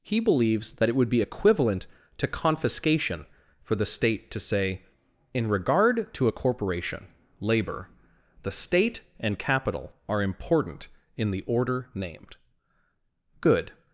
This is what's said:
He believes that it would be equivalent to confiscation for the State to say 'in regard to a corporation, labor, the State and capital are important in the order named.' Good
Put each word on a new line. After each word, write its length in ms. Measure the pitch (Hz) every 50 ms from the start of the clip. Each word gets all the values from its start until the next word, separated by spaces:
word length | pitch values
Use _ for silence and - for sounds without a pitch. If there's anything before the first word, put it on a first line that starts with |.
He 180 | _ - 202 226
believes 540 | 226 220 175 127 117 113 110 107 110 - -
that 160 | - 117 113
it 60 | 117
would 140 | 135 123 117
be 120 | 123 117
equivalent 640 | 104 - - - - 208 220 - 131 113 98 92 - - - - _ _ _
to 100 | - -
confiscation 960 | - - - - 165 - - - 120 - - - 156 156 151 - - 90 78 71 - _ _ _ _ _ _
for 140 | - - 110
the 100 | 98 104
State 440 | - - - - 117 110 - - _
to 80 | - 104
say 440 | - - 107 101 98 95 92 - - _ _ _ _ _ _ _ _ _ -
'in 140 | 127 117
regard 640 | 110 104 95 90 - 139 175 208 240 247 226 - - -
to 140 | - 131
a 60 | 113
corporation, 760 | - - - 127 120 - 107 95 87 87 - - - - - - _ _ _ _ _ _
labor, 500 | - 104 113 113 98 - - - - - - _ _ _ _ _ _ _ _ - -
the 80 | 95
State 500 | - - - - - 180 214 240 233 - - _ _ -
and 200 | 110 107 101 -
capital 540 | - - 135 131 - 110 87 69 65 65 - _ _ -
are 140 | 107 104
important 680 | 101 95 92 - - - 165 160 117 - 71 - - - - _ _ _ _
in 160 | - 110 104
the 100 | 95 95 -
order 440 | - 120 117 123 120 127 127 120 - _
named.' 440 | 95 98 85 78 - - - - _ _ _ _ _ _ _ _ _ _ _ _ _ _ _ _ _ _ _ _ -
Good 320 | - 165 117 82 78 - - _ _ _